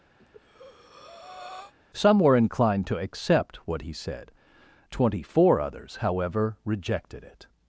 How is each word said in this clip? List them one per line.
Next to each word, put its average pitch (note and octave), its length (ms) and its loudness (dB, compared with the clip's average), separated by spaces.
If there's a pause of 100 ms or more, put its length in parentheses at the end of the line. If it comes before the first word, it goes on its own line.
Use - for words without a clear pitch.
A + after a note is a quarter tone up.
(1900)
Some G#3 220 6
were D3 180 6
inclined A2 520 2
to G2 100 -2
accept - 600 -2 (100)
what D#2+ 160 -6
he D#2 100 -10
said; - 380 -12 (600)
twenty A2 400 -2
four D#3+ 280 4
others, C#2 360 -8
however, G2 680 -2
rejected G2 600 -6
it. - 240 -20 (200)